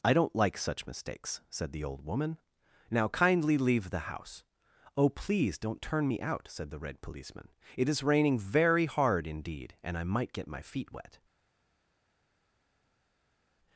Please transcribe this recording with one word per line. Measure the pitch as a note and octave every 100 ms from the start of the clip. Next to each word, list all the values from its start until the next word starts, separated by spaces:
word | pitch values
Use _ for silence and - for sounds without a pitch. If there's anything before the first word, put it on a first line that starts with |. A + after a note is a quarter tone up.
"I | A2
don't | C#3+ D#3+
like | A2 G2+ -
such | - - -
mistakes," | - - - - - _
said | - D#2
the | D2+
old | D2 C#2
woman. | C#2+ A2+ D#3 D#3+ _ _ _ _ _
"Now | A#2 A2
kindly | - F3+ F3+ D#3 D3+
leave | B2+ A#2+ F#2
the | E2+
house." | F2 - - - _ _ _ _ - -
"Oh, | C#3+
please | - - G#3 A2+ -
don't | A2 -
turn | - D#3 C#3+
me | A#2+
out," | - - -
said | - D2+
the | D2
red | D2+ C2
policeman, | - - C2+ G1+ - _ -
"it | - B2+
is | C#3
raining | C#3 D3 D3+ B2
very | G2 C#3+ E3+ E3+
hard | D#3+ - C3 F#2 D#2
indeed, | D#2 D#2+ D2 - -
and | - E2+
I |
might | E2+ A2 B2+
get | - -
my | -
feet | - C#3 -
wet." | - - - _ _ _ _ _ _ _ _ _ _ _ _ _ _ _ _ _ _ _ _ _ _ _ _ _